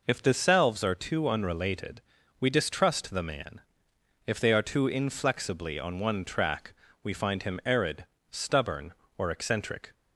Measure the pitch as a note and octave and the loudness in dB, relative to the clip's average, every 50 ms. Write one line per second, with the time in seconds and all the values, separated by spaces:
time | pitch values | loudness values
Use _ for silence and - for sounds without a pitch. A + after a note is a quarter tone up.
0 | _ - B2 - - C3+ B2+ - - - F#3 F#3+ E3 B2 G#2+ G2+ - F#2+ F#2 - | _ 0 -2 2 2 2 2 4 4 6 6 8 6 4 4 2 0 0 0 -2
1 | - - E3 D#3+ D#3 C3 A2 A2 G2+ F2+ E2+ E2 F2+ G2 F#2+ - - - - - | -4 -4 -2 0 2 2 0 0 0 0 0 0 0 -2 -2 -4 -6 -12 -12 -16
2 | _ _ _ _ _ _ _ _ C3 C3 C3+ D3+ - - - - G3 F3+ - - | _ _ _ _ _ _ _ _ 0 2 2 2 0 0 0 2 2 2 2 0
3 | - - G2 F#2 E2+ D#2+ D2+ D2 D2+ - C#2 - _ _ _ _ _ _ _ _ | -8 -4 -4 -4 -4 -4 -8 -8 -12 -14 -16 -18 _ _ _ _ _ _ _ _
4 | _ _ _ _ _ - G#2+ - - A2+ A2+ G#2+ G#2+ - - D3 C3+ C3+ - C3 | _ _ _ _ _ -4 -2 2 4 6 6 6 4 2 0 2 2 2 0 0
5 | C#3 C3+ - - - C3+ B2 - - - F#2 D#2+ E2+ D#2+ D2 D2 C2+ F2 F2+ F#2 | -2 -4 -4 0 0 0 0 0 -4 -6 -6 -6 -6 -6 -6 -4 -6 -6 -6 -2
6 | G2+ A2 G#2+ G2 F2 - - - F#2+ E2 D2+ - _ - - _ _ _ _ _ | -2 -2 -2 -2 -4 -4 0 0 0 0 0 -4 _ -18 -20 _ _ _ _ _
7 | _ G#2 F#2 - A2 G2+ G2 F#2+ - G2+ F#2 - _ B2+ B2+ B2 G2 D#2+ D2 - | _ -8 -4 -2 -2 -2 -2 -2 -4 -6 -6 -4 _ 0 0 0 0 -2 -4 -8
8 | - _ _ _ _ _ - - - - - C#3 B2+ - D#2+ C#2+ D2 D#2+ - _ | -14 _ _ _ _ _ -10 -10 -4 2 2 2 2 0 -6 -8 -10 -14 -16 _
9 | _ _ _ - F#2+ E2+ E2 _ - - A#2 G#2 - - - - - - _ _ | _ _ _ -4 -2 -2 -2 _ -2 -2 -2 -2 -2 -6 -10 -10 -12 -18 _ _
10 | _ _ _ | _ _ _